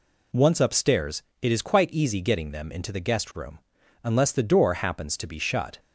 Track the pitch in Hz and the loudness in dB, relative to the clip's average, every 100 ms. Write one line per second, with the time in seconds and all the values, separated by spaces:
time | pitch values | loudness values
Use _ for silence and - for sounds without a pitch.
0 | _ _ _ 120 147 170 131 - - 113 | _ _ _ 4 4 4 2 2 2 2
1 | 73 - _ _ 123 113 - 202 180 160 | 0 -8 _ _ -2 -2 2 2 2 0
2 | 143 101 90 98 76 73 78 92 90 98 | -2 0 0 -2 -2 -8 -8 -8 -8 -6
3 | 87 110 - 82 65 - _ _ _ _ | -2 -4 -4 -10 -12 -14 _ _ _ _
4 | 120 117 139 - 110 185 107 87 95 85 | 0 2 2 0 2 4 4 2 -4 -4
5 | 76 - 82 78 - 123 71 - _ | -8 -8 -8 -6 -4 -4 -6 -12 _